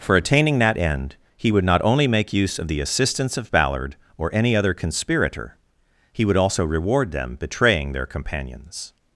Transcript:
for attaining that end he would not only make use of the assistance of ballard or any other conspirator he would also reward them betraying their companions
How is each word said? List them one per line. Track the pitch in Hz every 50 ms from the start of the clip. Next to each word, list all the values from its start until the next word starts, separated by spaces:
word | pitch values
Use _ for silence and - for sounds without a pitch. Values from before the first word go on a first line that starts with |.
for | - - 98
attaining | 90 82 - 139 147 151 156 147
that | 123 117 110 110 -
end | 85 80 73 67 67 67 - _ _ _ _
he | _ - 117
would | 104 101 92
not | 92 87 90 -
only | 107 120 147 147
make | 127 113 107 104 - -
use | 101 98 92 -
of | - 85
the | 78 80 73
assistance | 69 - - - - 127 - - 135 127 -
of | - 113 -
ballard | - 82 76 67 69 65 65 69 - _ _ _ _
or | - 80 85 -
any | 107 113 120 113
other | 104 98 95 90
conspirator | - - 82 82 - - - 165 160 98 69 - - 55 - - _ _ _ _ _ _ _ _ _ _ _
he | _ - 113
would | 101 95
also | 92 92 98 - - 90
reward | 78 80 80 85 98 123 143 131 90
them | 76 69 64 62 64
betraying | - 78 - - - 123 117 104 78 69 69
their | 67 67 64
companions | - - 76 73 - - 73 65 64 62 60 - - - - - - _ _ _ _ _